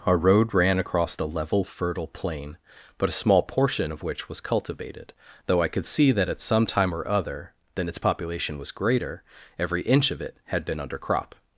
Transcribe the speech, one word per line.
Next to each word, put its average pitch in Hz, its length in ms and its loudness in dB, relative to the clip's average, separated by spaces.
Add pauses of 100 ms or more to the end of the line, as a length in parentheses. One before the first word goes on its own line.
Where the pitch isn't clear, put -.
Our 92 120 4
road 101 360 4
ran 92 260 4
across 87 360 0
the 80 140 -4
level, 80 380 0
fertile 87 420 -6
plain 76 500 -8 (420)
but 95 100 0
a 92 40 -2
small 95 300 4
portion 113 500 -2
of 78 100 -10
which 80 260 -6
was - 120 -6
cultivated, - 720 -6 (340)
though 90 160 4
I 82 60 2
could - 180 -2
see 143 260 4
that 95 160 2
at 80 120 -4
some 113 260 2
time 92 260 0
or 82 140 -6
other, 85 460 -4 (240)
then 87 120 -2
its 85 100 -8
population 85 600 -2
was 71 140 -8
greater, 92 500 -2 (360)
every 87 240 -2
inch 135 280 4
of 76 100 -6
it - 160 -8 (100)
had 85 180 -2
been 78 160 -4
under 73 180 -8
crop. - 380 -4 (200)